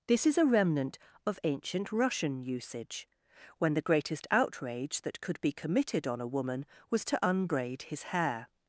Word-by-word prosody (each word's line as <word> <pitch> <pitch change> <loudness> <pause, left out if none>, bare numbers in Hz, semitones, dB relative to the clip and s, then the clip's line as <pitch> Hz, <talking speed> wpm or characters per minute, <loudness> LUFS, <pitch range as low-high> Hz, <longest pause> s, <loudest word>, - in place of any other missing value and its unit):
This 235 +1 +5
is 310 0 +6
a 335 - +7
remnant 170 - +3 0.3
of 210 -2 -2
ancient 180 +7 -2
Russian 165 - +1
usage, 120 -2 -6 0.5
when 160 -2 +3
the 155 - +1
greatest 155 -2 +1
outrage 130 +2 +1
that - - -6
could 175 -3 -5
be - - +1
committed 160 - 0
on 120 0 -2
a 120 - -4
woman 130 +1 -3 0.2
was 225 -2 +2
to - - +1
unbraid 150 -9 0
his 150 -2 -6
hair. 150 -9 -1
155 Hz, 165 wpm, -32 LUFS, 130-190 Hz, 0.5 s, a